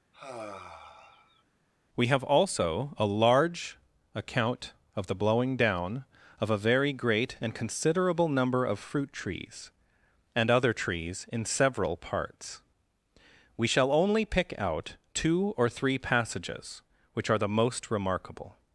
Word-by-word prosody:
We 120 Hz, -, +2 dB
have 135 Hz, +1 st, +2 dB
also 145 Hz, -3 st, +2 dB
a 105 Hz, -, +1 dB
large 125 Hz, +11 st, +3 dB, 0.4 s
Account -, -, -3 dB, 0.2 s
of 105 Hz, -, -5 dB
the 95 Hz, -, -4 dB
blowing 115 Hz, +6 st, +1 dB
down 110 Hz, +1 st, 0 dB, 0.3 s
of 110 Hz, 0 st, -2 dB
a 110 Hz, -, +2 dB
very 130 Hz, +7 st, +3 dB
great 120 Hz, -1 st, 0 dB
and 115 Hz, -1 st, -4 dB
considerable 170 Hz, -, +1 dB
Number 125 Hz, -2 st, +1 dB
of 100 Hz, -, -2 dB
Fruit 140 Hz, +5 st, -5 dB
Trees, -, -, -9 dB, 0.6 s
and 115 Hz, 0 st, +2 dB
other 125 Hz, -1 st, +5 dB
Trees 85 Hz, -2 st, -5 dB
in 115 Hz, -2 st, -4 dB
several 135 Hz, +4 st, +1 dB
Parts; -, -, -7 dB, 0.9 s
we 115 Hz, +1 st, +1 dB
shall 130 Hz, +3 st, +4 dB
only 205 Hz, +8 st, +4 dB
pick 180 Hz, -3 st, -1 dB
out -, -, -4 dB, 0.2 s
two 185 Hz, +6 st, +1 dB
or 120 Hz, -, +4 dB
three 135 Hz, +3 st, -1 dB
Passages 115 Hz, -8 st, -3 dB, 0.3 s
which -, -, -1 dB
are 110 Hz, -, +3 dB
the 105 Hz, -, 0 dB
most 115 Hz, +4 st, 0 dB
remarkable. 95 Hz, -5 st, -4 dB
120 Hz, 130 wpm, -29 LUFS, 110-140 Hz, 0.9 s, other